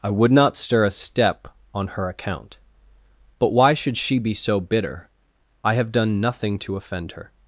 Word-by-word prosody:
"I 100 - -3
would 110 +4 +3
not 140 +1 +6
stir 115 -3 +2
a 100 - +1
step - - 0 0.3
on 100 -1 -4
her 95 0 -5
account." 90 0 -9 0.8
"But - - +2
why 130 +4 +7
should 140 -5 -3
she 130 +1 +1
be 110 -2 -2
so 105 -1 -1
bitter? 95 -2 -4 0.5
I 110 - +2
have 120 -2 -1
done 110 -4 +1
nothing 110 -3 -2
to 95 -1 -6
offend 90 -4 -9
her. - - -17
110 Hz, 185 wpm, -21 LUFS, 100-120 Hz, 0.8 s, why